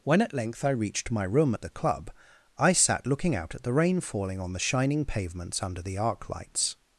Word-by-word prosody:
When 160 +9 +5
at 235 - -1
length 115 +3 -4
I 140 - +4
reached 110 -2 -2
my 105 -4 0
room 130 +7 +3
at 105 - -4
the - - -10
Club - - -3 0.5
I 160 +8 +6
sat 165 - +5
looking 145 +4 +1
out - - -6
at - - -13
the 120 - -2
rain 170 +5 +4
falling 100 - -5
on 90 -1 -7
the 90 - -7
shining 135 +8 +2
pavements 90 - -5
under 90 -1 -6
the 95 +1 -7
arc 110 -1 -2
lights. - - -1
120 Hz, 225 wpm, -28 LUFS, 95-145 Hz, 0.5 s, I